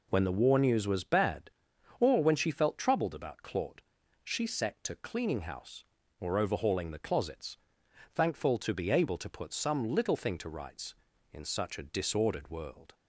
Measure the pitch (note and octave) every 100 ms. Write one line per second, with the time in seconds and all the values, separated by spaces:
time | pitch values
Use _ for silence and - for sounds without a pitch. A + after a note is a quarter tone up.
0 | _ F#2+ F#2 F#2+ B2+ C3+ C3+ A2+ G2+ G2
1 | - F3+ C#3+ D2+ - _ _ _ _ -
2 | B3+ A#3+ D3+ D#3 E3 - D3+ - - B3+
3 | G#2 D2+ D#2+ - - G2 D2+ - _ _
4 | _ _ - - A#3 - A2 - - -
5 | - A#3 A#3 A#2+ D#2+ C2 - - _ _
6 | _ _ F2+ G2 G#2 G2+ A2 F#2 E2 D#2
7 | - F3 E2+ - - - _ _ _ -
8 | - - E3 D3+ C#3+ A#2 - F#2 F2+ C#3+
9 | E3+ F2 - - E2 - D3+ D3+ A2 F3
10 | A#3+ D#3 A2+ F2 D#2+ D#2 C#2 - - -
11 | _ _ _ D2+ D2+ - F2+ - D2+ F#2+
12 | - G#2 A2 D2+ C#2 E2 D2+ C2 - _